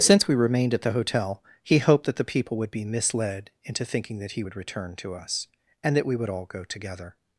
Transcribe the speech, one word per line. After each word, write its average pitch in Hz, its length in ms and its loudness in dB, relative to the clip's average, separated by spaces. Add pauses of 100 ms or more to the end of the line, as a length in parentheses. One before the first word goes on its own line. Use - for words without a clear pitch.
Since 202 260 8
we 151 60 2
remained 123 400 2
at 113 80 0
the 113 120 0
hotel, 107 500 -2 (180)
he - 160 4
hoped 147 300 6
that 131 80 -2
the - 160 -4
people 123 260 -2
would 110 140 -4
be 107 140 -6
misled 107 640 -2 (120)
into 127 220 -6
thinking 113 320 -4
that 101 140 -8
he 113 120 -6
would 95 140 -8
return 90 400 -8
to 92 180 -10
us, - 360 -8 (340)
and 147 100 2
that 143 120 4
we 131 100 0
would 113 140 -2
all 92 160 -6
go 92 180 -12
together. 92 540 -12 (200)